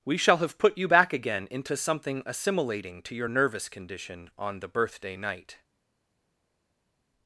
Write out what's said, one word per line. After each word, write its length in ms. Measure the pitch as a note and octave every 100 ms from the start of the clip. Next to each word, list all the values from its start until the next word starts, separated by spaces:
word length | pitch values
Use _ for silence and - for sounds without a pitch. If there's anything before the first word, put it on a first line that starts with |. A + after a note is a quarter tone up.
We 140 | - E3
shall 200 | - F3
have 200 | D#3+ -
put 200 | G#3 F#3
you 80 | F#3
back 260 | E3+ F3+
again 340 | C#3 A#2 G2+ G2
into 260 | C3 C#3 C#3+
something 460 | - D#3 D3 C3+
assimilating 760 | B2 B2+ - F#3+ C3 G#2 F#2+ F2+
to 140 | - A#2+
your 120 | A#2
nervous 420 | B2 C#3 G#2 -
condition 640 | G#2 F2+ F#2+ - F2 F2 -
on 220 | G2+ G2
the 80 | F#2
birthday 480 | A#2 A2+ - F#2+
night. 440 | F#2+ G2+ F2+ - - _ _ _ _ _ _ _ _ _ _ _ _ _ _ _ _